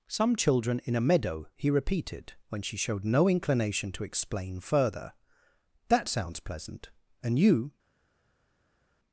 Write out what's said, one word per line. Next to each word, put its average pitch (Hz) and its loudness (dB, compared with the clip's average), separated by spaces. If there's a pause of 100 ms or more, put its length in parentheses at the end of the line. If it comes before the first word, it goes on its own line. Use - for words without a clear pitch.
Some 233 2
children 123 2
in 120 0
a 117 2
meadow," 104 0
he 143 -2
repeated, 143 -2 (160)
when 104 -6
she - -8
showed 101 -4
no 127 4
inclination 120 0
to 107 -8
explain 92 -6
further.' 120 0 (760)
That 233 2
sounds 87 -6
pleasant. - -12 (300)
And 120 0
you 147 4 (1400)